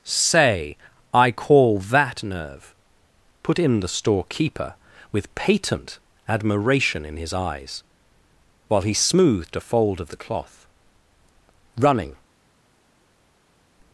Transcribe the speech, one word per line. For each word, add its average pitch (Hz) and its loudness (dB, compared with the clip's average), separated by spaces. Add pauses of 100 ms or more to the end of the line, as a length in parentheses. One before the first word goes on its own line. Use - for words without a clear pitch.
"Say, 101 2 (360)
I 123 6
call 123 4
that 117 -2
nerve," 80 -10 (680)
put - -2
in 131 2
the 92 -4
storekeeper, - -2 (360)
with - -6
patent - -2 (280)
admiration 107 -2
in 76 -12
his 82 -8
eyes, 76 -8 (880)
while 101 2
he 104 -2
smoothed 127 2
a - -4
fold 104 0
of 87 -8
the - -16
cloth. - -12 (1080)
"Running 107 0 (1800)